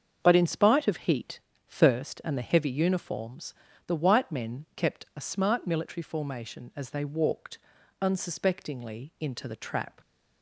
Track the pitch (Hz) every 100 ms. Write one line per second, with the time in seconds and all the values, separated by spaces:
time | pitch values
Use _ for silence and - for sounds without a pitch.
0 | _ _ 175 175 175 - 208 277 240 170
1 | - 131 - - _ _ _ - 151 120
2 | 143 - 160 139 120 170 139 131 170 185
3 | - 117 113 131 - _ _ _ - 165
4 | 175 220 - 147 113 127 156 - 160 -
5 | - - - - 190 233 311 160 165 -
6 | 156 160 143 127 113 - 92 - 131 147
7 | 143 156 156 - - - _ _ _ _
8 | 190 190 - - 190 185 - 131 120 110
9 | 147 _ 147 123 123 - - 123 - _
10 | _ _ _ _